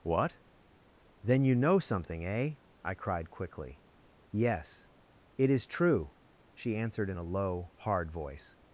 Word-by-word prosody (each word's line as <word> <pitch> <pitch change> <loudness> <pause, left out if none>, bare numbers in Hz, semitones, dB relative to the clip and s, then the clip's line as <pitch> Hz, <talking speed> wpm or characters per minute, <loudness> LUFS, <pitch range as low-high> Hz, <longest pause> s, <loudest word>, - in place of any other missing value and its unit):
"What? - - +1 0.8
Then 130 +5 +5
you 130 - +7
know 145 +10 +6
something 90 - -2
eh?" 125 +11 -1 0.3
I - - -3
cried - - -3
quickly. - - -10 0.5
"Yes. 115 +2 0 0.5
It 135 +1 +5
is 130 -5 +3
true!" 155 - +3 0.4
she 115 -3 -2
answered 110 -2 -2
in 95 - -5
a 85 0 -7
low, 90 -2 -2
hard 80 -3 -1
voice. 80 +1 -9
110 Hz, 135 wpm, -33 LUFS, 90-130 Hz, 0.8 s, you